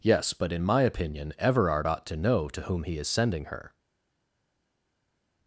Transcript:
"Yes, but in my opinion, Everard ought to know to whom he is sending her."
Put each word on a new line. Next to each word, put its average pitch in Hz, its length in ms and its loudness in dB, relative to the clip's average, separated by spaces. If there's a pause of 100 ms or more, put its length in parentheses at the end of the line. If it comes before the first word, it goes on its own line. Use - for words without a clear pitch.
"Yes, 104 320 4
but 87 180 -2
in 85 120 0
my 113 180 4
opinion, 78 560 -2
Everard 90 500 2
ought 80 200 -2
to - 100 -6
know 85 340 0
to 95 120 -8
whom 87 220 -4
he 82 140 -4
is 73 100 -6
sending 90 380 0
her." - 280 -12 (1700)